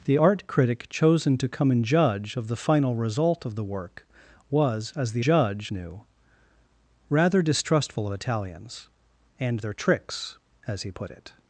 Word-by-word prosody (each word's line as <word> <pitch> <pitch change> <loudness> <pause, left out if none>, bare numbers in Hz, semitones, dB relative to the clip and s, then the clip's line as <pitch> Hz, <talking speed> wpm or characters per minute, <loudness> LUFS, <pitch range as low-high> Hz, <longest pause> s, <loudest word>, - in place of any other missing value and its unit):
The 140 0 +4
art 185 +6 +4
critic 120 -4 +1
chosen 160 -4 +4
to 130 0 -1
come 140 +2 +1
and 120 -2 +3
judge 115 -7 +2
of 120 -3 -5
the 120 - -3
final 140 -5 +2
result 150 +10 0
of 120 -5 -7
the 110 - -5
work 100 -3 -10 0.4
was, 130 -7 0
as 130 -6 -3
the 120 0 -2
judge 120 -7 +2
knew, 90 0 -10 1.1
rather 180 +6 +4
distrustful 150 - 0
of 100 - -5
Italians 100 -4 -7 0.5
and 120 -4 -2
their 105 -2 -6
tricks, - - -2 0.3
as 100 -3 -5
he 100 - -9
put 90 - -11
it. - - -19
120 Hz, 160 wpm, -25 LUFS, 105-150 Hz, 1.1 s, The